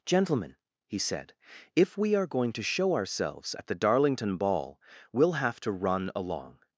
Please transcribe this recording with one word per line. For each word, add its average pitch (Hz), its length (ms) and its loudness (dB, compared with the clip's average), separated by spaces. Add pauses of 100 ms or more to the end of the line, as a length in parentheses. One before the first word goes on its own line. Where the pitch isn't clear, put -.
"Gentlemen," 160 520 2 (300)
he 107 100 -6
said, 78 360 -6 (420)
"if 180 220 4
we 208 180 2
are 196 120 0
going 123 260 0
to 113 100 -6
show 185 300 0
ourselves 90 640 -4
at - 100 -16
the 101 80 -2
Darlington 113 640 2
ball 82 420 -2 (320)
we'll 160 220 4
have 135 280 -2
to 113 100 -2
run 95 440 -2
along." 78 440 -6 (200)